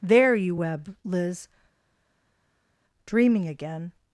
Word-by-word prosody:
'There 245 +6 +7
you 185 -6 -1
web, 165 +2 -6
Liz! 180 -3 -4 1.6
Dreaming 230 -4 +3
again! 160 +3 -10
180 Hz, 85 wpm, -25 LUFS, 165-215 Hz, 1.6 s, There